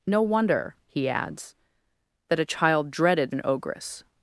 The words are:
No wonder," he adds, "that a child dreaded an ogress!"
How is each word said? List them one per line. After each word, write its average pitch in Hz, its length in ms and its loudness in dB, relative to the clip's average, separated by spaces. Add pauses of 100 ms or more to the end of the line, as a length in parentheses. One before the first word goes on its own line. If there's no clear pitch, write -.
No 208 160 2
wonder," 214 520 0 (120)
he 135 200 -2
adds, - 460 -8 (760)
"that 165 100 2
a 160 60 0
child 156 440 2
dreaded 156 460 2
an 135 120 -4
ogress!" - 600 -6 (200)